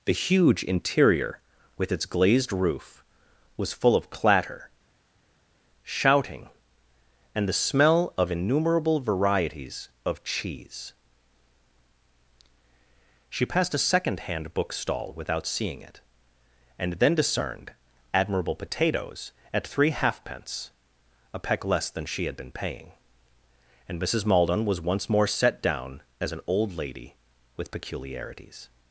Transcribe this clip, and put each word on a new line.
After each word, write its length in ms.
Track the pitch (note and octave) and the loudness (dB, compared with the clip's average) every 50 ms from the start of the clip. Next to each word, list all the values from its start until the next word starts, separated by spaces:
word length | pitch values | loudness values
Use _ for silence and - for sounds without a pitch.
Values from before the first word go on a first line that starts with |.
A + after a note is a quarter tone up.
| _ | _
The 60 | - F#2 | 0 0
huge 500 | - - - F#3 F#3+ F3+ C#3+ G#2 - - | 0 2 4 6 6 8 6 6 4 2
interior, 760 | - F#2+ F2 - - - D3+ D3 A2+ F2 C#2+ B1 A1+ - - _ _ _ _ _ _ _ | 0 0 0 0 0 4 6 6 6 6 4 0 -4 -6 -12 _ _ _ _ _ _ _
with 140 | - F#2+ - | -6 -2 -2
its 160 | G2 E2+ - | -2 -4 -4
glazed 440 | - - F2 F#2 G2 A2+ C3 B2+ - | -4 2 4 6 6 6 4 2 0
roof, 520 | G2+ F#2 F#2 F2 D2 C2 - - - - _ _ _ _ _ _ _ _ _ _ _ | -2 0 2 0 0 -2 -8 -18 -20 -20 _ _ _ _ _ _ _ _ _ _ _
was 160 | - G2+ - | -6 -6 -6
full 240 | - - - B2 A2 | -4 4 4 6 6
of 140 | F2+ - - | 6 0 -2
clatter, 640 | - - - A2 G2+ F#2 E2+ - - - - - _ _ _ _ _ _ _ _ _ _ _ _ _ _ _ _ _ _ _ _ _ _ | -8 2 4 6 6 6 4 0 -10 -14 -16 -20 _ _ _ _ _ _ _ _ _ _ _ _ _ _ _ _ _ _ _ _ _ _
shouting, 680 | _ - - - - C#3 C#3 C#3+ C3 - D#2 A#1+ - - _ _ _ _ _ _ _ _ _ _ _ _ _ _ _ _ _ | _ -10 -8 0 4 4 4 4 2 -2 -12 -14 -16 -18 _ _ _ _ _ _ _ _ _ _ _ _ _ _ _ _ _
and 140 | A2 G#2 F#2+ | -2 0 0
the 60 | F#2+ | 0
smell 580 | - - - - C3+ C#3+ D#3 E3 E3+ F3 - - - | -2 -2 0 2 4 4 6 6 4 2 0 0 0
of 120 | F2+ F2 | 0 0
innumerable 680 | F2 E2+ F2+ G2+ C3 D3+ D#3+ E3 E3 E3 D3+ D#3+ D#3+ D3 | 0 -2 0 0 0 0 2 2 0 2 2 2 0 0
varieties 880 | B2+ A2+ G2+ F#2 G2 G2 G2+ G2 F2 D#2 - D2+ C2+ B1+ - - - - _ _ _ | 0 0 0 2 2 2 2 2 0 -2 -4 -10 -12 -12 -12 -14 -14 -16 _ _ _
of 180 | F2+ E2 - | -4 -4 -4
cheese. 680 | _ - - - - F#2 D#2 B1 - - - - - - _ _ _ _ _ _ _ _ _ _ _ _ _ _ _ _ _ _ _ _ _ _ _ _ _ _ _ _ _ _ - _ _ _ _ _ _ _ _ _ _ _ _ _ _ _ _ _ | _ -6 -6 -4 -6 -6 -8 -8 -12 -14 -14 -14 -14 -16 _ _ _ _ _ _ _ _ _ _ _ _ _ _ _ _ _ _ _ _ _ _ _ _ _ _ _ _ _ _ -20 _ _ _ _ _ _ _ _ _ _ _ _ _ _ _ _ _
She 160 | - - B2+ | -4 -4 -4
passed 280 | - - F3+ F3+ - - | 0 2 0 0 0 0
a 40 | C#3+ | -2
second 420 | - - - F3+ - C3 G2+ E2+ | 0 2 0 2 2 0 -4 -4
hand 320 | - - F2 D#2+ D#2 - | -4 -6 -6 -6 -6 -4
bookstall 640 | _ F#2+ F2 - - - - - D2 - - - D2+ | _ -2 -2 -2 -6 -6 -4 -4 -4 -4 -4 -8 -8
without 300 | D#2+ D#2 - E2 E2 - | -8 -4 -2 -2 -2 -2
seeing 340 | - - - A2+ F2+ C#2+ A#1 | -6 -6 -4 -4 -6 -6 -8
it, 220 | G1+ - - - _ _ _ _ _ _ _ _ _ _ _ _ _ _ _ - | -14 -18 -20 -20 _ _ _ _ _ _ _ _ _ _ _ _ _ _ _ -4
and 160 | F#2 F2+ F2 | -4 -4 2
then 200 | F2 A#2+ C#3+ E3+ | 4 4 4 4
discerned 580 | D#3+ D3 - - - D2 B1+ A1 - - - - _ _ _ _ _ _ _ | 2 0 0 -2 -2 -4 -4 -8 -12 -14 -18 -20 _ _ _ _ _ _ _
admirable 440 | - F#2 F#2+ G#2+ G2 F#2+ E2+ E2+ D#2 | 0 0 2 2 0 0 0 -2 -4
potatoes 760 | - F#2+ - - - D#3+ E3+ - - - E2+ - - - - _ _ _ - - | -4 -6 -10 -2 0 0 0 0 -2 -6 -8 -12 -14 -16 -16 _ _ _ -4 -4
at 120 | G#2 - | -4 -4
three 240 | - - - C#3+ D#3+ | -2 0 2 2 2
halfpence 840 | D3+ - C#3 B2 - - _ - C2 - - - - - - - _ _ _ _ _ _ _ _ _ _ _ _ | 2 2 0 0 0 -2 _ -14 -14 -12 -12 -12 -12 -12 -12 -14 _ _ _ _ _ _ _ _ _ _ _ _
a 80 | - G2 | -12 -10
peck 240 | - - A2 - - | -2 -2 -2 -2 2
less 240 | G2 F#2 E2 - - | 0 0 0 0 -4
than 160 | _ D#2 D#2 | _ -8 -6
she 220 | - - - F2 | -6 -4 -4 -4
had 100 | D2+ C2+ | -4 -4
been 160 | - B1+ - | -8 -12 -12
paying 400 | - - G2 F2 C#2 - E2 E2+ - _ _ _ _ _ _ _ _ _ _ _ _ _ _ _ _ _ _ - | -8 -6 -6 -6 -6 -8 -14 -20 -20 _ _ _ _ _ _ _ _ _ _ _ _ _ _ _ _ _ _ -8
and 100 | F#2 E2+ | -6 -4
Missus 280 | F2+ - - A2+ F#2+ | -2 -2 -2 0 2
Maldon 400 | G#2 G2 F2+ F2 E2 F2 G2+ A2+ | 4 6 6 6 4 2 0 2
was 160 | G#2 F#2+ E2+ | 0 -2 -2
once 260 | E2 E2+ F#2 G2+ - - | 0 -2 -2 -2 0 0
more 180 | A2+ G#2 G#2 | 2 2 2
set 360 | G2 - - - B2 - - | 2 0 2 2 0 0 2
down 400 | - F2+ D2+ C2 B1+ C2+ C2+ D2 - _ _ _ | -2 -2 -2 -2 -8 -10 -12 -14 -18 _ _ _
as 120 | F2+ D#2+ | -6 -6
an 80 | E2 D2 - | -6 -8 -4
old 300 | - F#2 G2+ A2 G2+ F2 | -2 0 0 0 -2 -4
lady 400 | E2 D2+ C2+ A#1+ A1+ A#1+ A1 _ _ _ _ _ _ _ _ _ | -6 -8 -8 -8 -12 -14 -16 _ _ _ _ _ _ _ _ _
with 160 | - F2 - | -8 -8 -6
peculiarities. 960 | - F2+ - - D#2+ C#2+ C2 C2+ C2 B1 A#1 A1+ - - - - - - - _ _ _ _ _ | -6 -10 -8 -6 -8 -8 -8 -8 -8 -8 -10 -10 -12 -16 -18 -18 -18 -20 -20 _ _ _ _ _